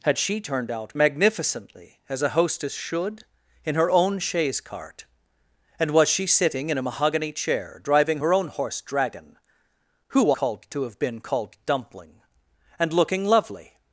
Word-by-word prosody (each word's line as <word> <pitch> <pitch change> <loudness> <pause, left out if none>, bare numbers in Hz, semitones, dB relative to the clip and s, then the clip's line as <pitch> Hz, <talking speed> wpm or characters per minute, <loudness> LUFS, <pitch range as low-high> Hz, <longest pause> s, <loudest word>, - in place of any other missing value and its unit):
Had 145 -2 +2
she 210 +2 0
turned 130 - -4
out 110 +2 -8
magnificently 155 +5 +1
as 135 +1 -4
a 145 - +3
hostess 160 -3 0
should, 200 +7 -5 0.4
in 155 -2 -3
her 165 +2 +3
own 185 +2 +4
chaise 165 -6 -1
cart, - - -13 0.7
and 160 -2 0
was 155 0 +6
she 190 - +2
sitting 160 -6 +3
in 155 - 0
a - - -1
mahogany 150 +4 -1
chair, 150 - -3
driving 150 +2 +3
her 155 +5 +1
own 190 -1 +2
horse - - -5
Dragon - - -4 0.7
(who - - +4
called - - -2
to 140 - -3
have 115 -6 -8
been 115 -3 -3
called - - -4
Dumpling), - - -5 0.6
and 165 -1 +1
looking 190 +3 +2
lovely? 225 0 +1
155 Hz, 160 wpm, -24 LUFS, 145-180 Hz, 0.7 s, was